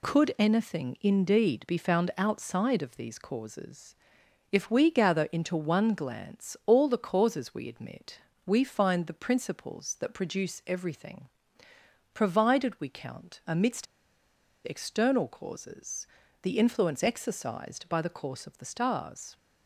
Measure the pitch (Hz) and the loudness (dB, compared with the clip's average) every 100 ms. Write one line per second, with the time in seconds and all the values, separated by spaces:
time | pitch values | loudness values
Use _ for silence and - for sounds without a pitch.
0 | - 285 294 - 214 226 - 160 127 - | 4 4 4 4 4 4 0 -6 -6 -2
1 | 202 196 185 214 214 120 - 170 - 170 | 2 4 4 4 4 0 -4 -4 2 2
2 | 175 - 208 208 - 185 233 240 135 - | 0 -2 -2 -2 -4 -2 0 0 -4 -8
3 | 117 - - 123 110 - - - - _ | -12 -12 -10 -10 -10 -12 -16 -18 -20 _
4 | _ _ _ _ _ 202 - 233 320 285 | _ _ _ _ _ 0 4 6 6 6
5 | 202 160 151 165 160 165 151 180 220 202 | 6 4 2 -2 -2 -2 2 2 2 0
6 | 135 110 - - - - - 247 294 247 | -4 -6 -12 -14 -16 -6 6 6 6 0
7 | - 190 226 190 117 - - - - - | 0 2 2 0 -10 -10 -12 -12 -14 -14
8 | - - _ _ - 220 262 - 190 180 | -16 -20 _ _ 0 2 2 2 2 2
9 | 165 165 - 254 - 170 - - 147 - | -2 -8 0 0 0 -8 -10 -10 -10 -6
10 | - - 180 190 190 - - 180 180 - | -6 -4 -4 -2 -4 -6 -6 -6 -6 -8
11 | - - - _ _ _ - - _ _ | -14 -16 -20 _ _ _ -20 -20 _ _
12 | _ - 208 185 220 277 254 - 135 - | _ -2 2 4 4 2 0 -6 -10 -10
13 | - - 175 - - 165 226 - - _ | -14 -14 -18 -16 -4 2 2 0 -16 _
14 | _ _ _ _ _ _ - - - - | _ _ _ _ _ _ -12 -10 -6 0
15 | 240 269 131 - - - - - - - | 2 2 0 -6 -12 -12 -14 -16 -12 -12
16 | - _ _ _ 185 214 226 - 175 135 | -12 _ _ _ -2 2 2 4 0 2
17 | 220 - - - 127 - - - - 165 | -2 -2 -8 -6 -8 -8 -12 -14 -4 -2
18 | 156 - 139 127 - _ 135 - 247 180 | -2 -6 -10 -10 -14 _ -16 -4 -2 -2
19 | 80 - - - _ _ | -8 -14 -18 -20 _ _